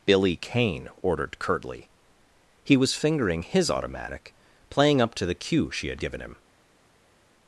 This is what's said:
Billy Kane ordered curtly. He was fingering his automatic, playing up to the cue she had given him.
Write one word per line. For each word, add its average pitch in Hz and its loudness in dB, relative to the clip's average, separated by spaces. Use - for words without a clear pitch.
Billy 95 4
Kane 95 -2
ordered 73 -2
curtly. 64 -6
He 147 6
was 127 2
fingering 113 0
his 180 0
automatic, 65 -6
playing 143 4
up 117 2
to - -4
the 90 0
cue 101 -2
she - -6
had 65 -8
given 69 -6
him. 58 -14